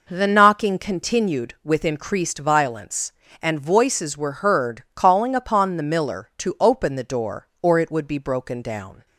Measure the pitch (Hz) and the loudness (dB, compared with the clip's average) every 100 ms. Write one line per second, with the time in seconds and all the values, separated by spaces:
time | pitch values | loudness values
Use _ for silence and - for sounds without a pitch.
0 | _ 180 202 208 208 208 208 185 - 175 | _ -2 2 6 6 6 -2 -2 -4 -6
1 | - 233 208 139 117 - 147 156 165 151 | -2 0 0 -2 -6 -12 -2 0 0 -4
2 | - 196 165 - 147 151 139 110 - - | -4 -4 -4 -4 2 2 2 -4 -10 -10
3 | - _ _ - 165 156 143 202 262 - | -10 _ _ -8 -4 -4 2 2 2 -2
4 | 156 143 147 139 202 175 120 113 _ - | -6 -6 -8 -2 0 2 0 -6 _ 2
5 | 185 185 247 262 - 214 190 175 147 165 | 4 4 0 -4 0 0 0 -2 -2 -2
6 | 143 95 107 - 185 - 208 254 160 135 | -2 -6 -12 -8 -8 2 2 2 -2 -4
7 | 117 127 110 - _ _ 175 165 160 160 | -6 -4 -4 -8 _ _ 2 2 2 -4
8 | 147 143 139 127 - 123 120 107 98 - | -4 -6 -4 -6 -4 -8 -6 -8 -10 -20
9 | _ | _